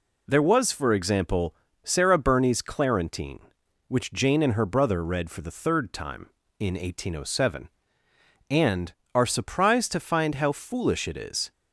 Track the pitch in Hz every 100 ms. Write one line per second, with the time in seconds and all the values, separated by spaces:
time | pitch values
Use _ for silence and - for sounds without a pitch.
0 | _ _ - 143 151 240 240 - 131 107
1 | 90 101 90 90 82 _ _ _ - -
2 | 185 180 131 127 127 120 - - 135 107
3 | 82 - 69 65 - _ _ _ _ 123
4 | - 95 135 147 147 107 101 123 139 90
5 | 82 90 85 - 80 - 160 165 117 -
6 | 73 57 50 _ _ _ 101 87 90 -
7 | 98 80 67 - 131 69 - _ _ _
8 | _ _ _ _ _ 147 147 92 87 _
9 | _ 123 123 - - - 196 240 226 175
10 | - 165 156 139 147 147 - 247 175 82
11 | - - 53 - - _ _